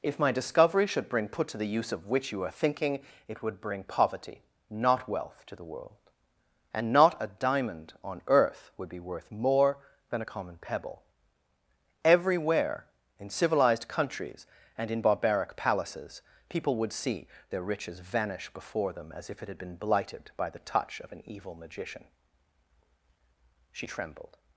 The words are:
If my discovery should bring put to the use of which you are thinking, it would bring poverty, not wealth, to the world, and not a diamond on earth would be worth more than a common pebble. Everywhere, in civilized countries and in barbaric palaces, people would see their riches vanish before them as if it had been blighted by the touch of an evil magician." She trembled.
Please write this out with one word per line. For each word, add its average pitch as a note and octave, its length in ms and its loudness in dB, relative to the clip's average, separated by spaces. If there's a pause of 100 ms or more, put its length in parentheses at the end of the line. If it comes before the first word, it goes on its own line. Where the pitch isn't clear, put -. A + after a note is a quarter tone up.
If D3 140 -2
my C#3+ 140 4
discovery E3 560 6
should - 220 -2
bring A2 180 0
put - 220 -2
to - 80 -10
the G#2+ 100 -2
use A2+ 240 -2
of F2+ 160 -6
which C3 240 0
you G2 120 -2
are D#2+ 80 -2
thinking, D3 500 -2 (260)
it - 160 -10
would G#2+ 180 -4
bring G2+ 220 -6
poverty, - 580 0 (280)
not A#2+ 380 2
wealth, - 380 -6
to - 100 -14
the F#2 80 -16
world, D#2+ 340 -12 (760)
and A2+ 180 -2
not D3+ 280 8
a A2+ 80 -4
diamond G#2 680 -2 (100)
on F#2 240 -8
earth C3 500 4
would F#2 120 -8
be F2+ 100 -10
worth F2 320 -10
more C3+ 460 2 (320)
than A2+ 120 -4
a A2+ 40 -4
common F2+ 340 -12
pebble. - 460 -8 (1000)
Everywhere, E3 800 4 (340)
in G2+ 100 -12
civilized C#3 600 4
countries - 560 -4 (320)
and A2+ 120 -4
in A2+ 120 0
barbaric G#2 560 2
palaces, F2+ 680 -2 (260)
people D3 280 0
would A2 160 -2
see - 340 -4 (240)
their F#2+ 120 -4
riches F#2+ 360 -6
vanish F#2+ 560 -4
before G2 380 -4
them D#2+ 200 -12
as D#2+ 180 -12
if G2+ 120 -10
it G2 60 -8
had G2 100 -10
been F2+ 180 -10
blighted G#2 600 -2
by F2+ 120 -2
the D#2+ 120 -12
touch - 400 -2
of - 120 -14
an F2+ 140 -14
evil F#2+ 300 -12
magician." E2 500 -12 (1700)
She - 160 -10
trembled. - 500 -10 (180)